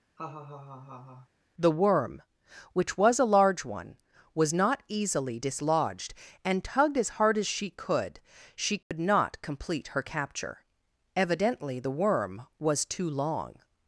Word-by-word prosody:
The 170 0 +6
worm, 165 - +2 0.5
which 180 0 -1
was 230 +6 +6
a 265 - +6
large 195 -5 +5
one, 100 -4 -11 0.4
was 160 0 +3
not 200 +11 +2
easily 165 - -2
dislodged 135 - -1 0.3
and 190 0 0
tugged 285 +1 +2
as 230 - +1
hard 215 0 +3
as 210 - 0
she 200 0 -2
could, - - -3 0.4
she 205 - 0
could 165 - -11
not 200 +4 +2
complete 145 -4 -6
her - - -2
capture. - - -6 0.5
Evidently 185 - 0
the 135 +1 -4
worm 130 - -1
was 155 -2 +1
too 180 -3 -4
long. 150 +1 -4
175 Hz, 130 wpm, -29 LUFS, 145-205 Hz, 0.5 s, The